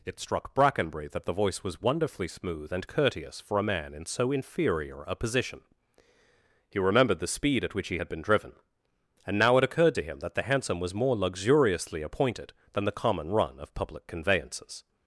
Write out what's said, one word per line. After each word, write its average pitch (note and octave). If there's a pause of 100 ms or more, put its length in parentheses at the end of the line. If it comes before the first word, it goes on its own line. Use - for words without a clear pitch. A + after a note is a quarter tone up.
It -
struck -
Brackenbury E2+
that F2
the F2+
voice F#2+
was F2
wonderfully C3
smooth D#2+
and F#2
courteous F#2
for G#2
a G2+
man E2
in D2+
so B2
inferior D#2+
a F#2
position; A#2 (1080)
he G2+
remembered G2
the F2
speed C#3+
at E2+
which F#2+
he F2+
had E2+
been D#2+
driven; G2+ (720)
and G2+
now A#2+
it B2+
occurred D#3+
to E2+
him D2
that F2
the -
hansom A#2+
was F2
more A#2+
luxuriously F#2+
appointed G#2+ (220)
than G2+
the -
common F2
run D#2
of C#2+
public -
conveyances. - (220)